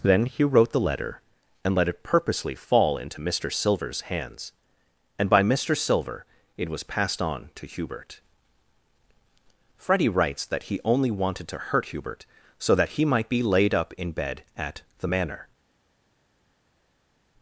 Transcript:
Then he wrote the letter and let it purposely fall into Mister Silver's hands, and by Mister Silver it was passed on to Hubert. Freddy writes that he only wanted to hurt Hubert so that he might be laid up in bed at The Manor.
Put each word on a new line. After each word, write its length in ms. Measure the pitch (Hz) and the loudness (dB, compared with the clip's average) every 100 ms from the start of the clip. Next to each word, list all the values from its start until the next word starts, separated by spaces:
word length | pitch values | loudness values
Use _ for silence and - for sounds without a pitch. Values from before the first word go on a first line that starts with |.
Then 220 | 101 95 | 6 4
he 180 | 123 - | 2 0
wrote 280 | 147 127 117 | 4 6 4
the 80 | 135 | 2
letter 420 | 90 67 55 - _ _ _ _ | -2 -2 -6 -10 _ _ _ _
and 120 | 95 | 0
let 120 | 90 87 | 2 2
it 160 | - | -2
purposely 520 | - 170 - - 78 | 0 0 2 -4 -6
fall 420 | 65 - 120 85 69 | -10 2 4 4 0
into 240 | 69 - | -6 -6
Mister 300 | 82 - 71 | -4 -4 -6
Silver's 520 | - 107 98 62 - | -2 0 0 -2 -8
hands, 520 | - 87 69 - - _ _ _ _ _ _ - | -6 -6 -6 -12 -18 _ _ _ _ _ _ -4
and 120 | 98 | 4
by 140 | 101 | 6
Mister 320 | 101 135 - | 6 0 0
Silver 500 | 151 - 101 65 53 - _ _ - | -2 0 0 0 -12 -16 _ _ -8
it 120 | 82 | -6
was 140 | 78 | -6
passed 380 | - - 98 - | -6 -4 -4 -2
on 280 | 85 67 57 | -4 -4 -10
to 120 | - 73 | -16 -12
Hubert. 540 | - 78 58 - - _ _ _ _ _ _ _ _ _ _ _ _ _ _ _ | -8 -8 -8 -14 -20 _ _ _ _ _ _ _ _ _ _ _ _ _ _ _
Freddy 340 | _ - 185 135 | _ 0 2 4
writes 360 | 90 78 71 | 4 2 0
that 180 | - - | -6 -6
he 160 | - 95 | -4 -4
only 260 | 110 127 127 | 2 2 2
wanted 360 | 101 95 92 87 | 0 -2 -2 -8
to 80 | 78 | -10
hurt 300 | - 135 | -2 -4
Hubert 420 | - 76 69 - - _ _ _ | -2 -10 -10 -14 -20 _ _ _
so 160 | - | 2
that 160 | 92 85 | 4 2
he 140 | - | 2
might 240 | 151 120 113 | 2 2 0
be 140 | 123 | 0
laid 300 | 117 92 101 | 2 4 4
up 200 | 92 82 - | 2 -2 -6
in 140 | 87 | -6
bed 320 | 80 71 67 - - | -4 -6 -6 -12 -8
at 260 | 73 - _ _ | -8 -10 _ _
The 80 | |
Manor. 440 | 90 92 87 - - _ _ _ _ _ _ _ _ _ _ _ _ _ _ _ _ _ _ _ | -2 -2 -2 -6 -16 _ _ _ _ _ _ _ _ _ _ _ _ _ _ _ _ _ _ _